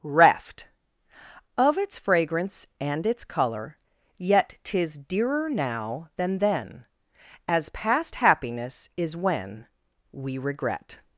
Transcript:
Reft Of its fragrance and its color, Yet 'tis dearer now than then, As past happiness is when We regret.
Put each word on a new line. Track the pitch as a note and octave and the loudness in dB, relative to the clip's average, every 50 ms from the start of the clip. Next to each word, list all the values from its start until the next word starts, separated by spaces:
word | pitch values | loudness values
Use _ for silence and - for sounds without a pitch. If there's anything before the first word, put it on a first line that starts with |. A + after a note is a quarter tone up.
| - | -8
Reft | D3+ C#3+ D#3+ E3+ D3 - - - - - - - _ _ _ _ _ _ _ _ _ _ - - - - - _ _ _ - | 0 8 8 10 8 8 4 -8 -16 -18 -18 -20 _ _ _ _ _ _ _ _ _ _ -20 -20 -20 -20 -20 _ _ _ 4
Of | B3+ C#4+ D4+ | 4 4 4
its | F#4 G4+ G4 - - | 2 -2 -4 -6 -6
fragrance | - - F#3 E3+ E3 D3+ E3 E3 F3+ G3+ - - - _ _ _ | 0 2 4 4 4 2 0 -2 -2 -2 -4 -8 -8 _ _ _
and | C#3 D3 C#3+ D#3 E3+ | -4 -4 -2 -2 -2
its | G#3+ B3 - - | -2 -2 -2 -6
color, | - - F3 C3+ A#2 A2+ G#2+ A2 D3+ - _ _ _ _ _ _ _ _ | -6 0 0 0 0 0 -6 -10 -10 -14 _ _ _ _ _ _ _ _
Yet | _ F#3 F3+ G3 G3+ - - - _ _ | _ 0 2 2 2 2 0 -10 _ _
'tis | - - F#3 F3 D#3 D3+ | -4 -2 0 -2 -2 -4
dearer | D3 C#3 _ F3+ G3 A#3 C4 C#4+ D4+ D#4 | -12 -10 _ -2 -2 0 0 -2 -2 -2
now | D#4+ C#4+ G3 C#3 B2 A#2 A2+ G#2+ A2 A#2+ D3 E3 _ _ | -2 -2 -2 -2 -2 -4 -4 -6 -6 -8 -10 -12 _ _
than | - F3+ F#3 F#3+ F#3 | -6 -4 -4 -2 0
then, | G3+ G#3 F#3+ C#3 G#2 - - - - _ _ _ _ _ _ _ - - - _ _ | 0 0 0 -2 -6 -8 -16 -20 -20 _ _ _ _ _ _ _ -20 -20 -20 _ _
As | - E3+ E3 D#3+ | -2 0 0 0
past | - - - - G#3+ A#3+ D4+ E4+ - - | -4 -10 -6 -2 0 0 0 0 -4 -4
happiness | - B3+ G#3 D#3+ - - A#2 A#2+ A#2+ A#2+ B2+ - - - - _ | 4 4 4 4 4 0 -8 -6 -8 -8 -8 -8 -10 -10 -10 _
is | - E3+ D#3+ D#3 | -6 -6 -4 -4
when | E3+ F#3 F#3+ E3 A2+ F#2 G2 G2+ A2+ A#2 _ _ _ _ _ _ _ _ _ - | -2 -2 -2 -2 -2 -6 -10 -12 -16 -18 _ _ _ _ _ _ _ _ _ -14
We | C#3 C3+ C3+ C3 | -10 -8 -8 -6
regret. | C3 B2+ C#3 C#3 - C#3 A#2 G2 - _ - - - _ _ _ | -4 -4 -6 -4 -2 -4 -4 -4 -4 _ -16 -20 -20 _ _ _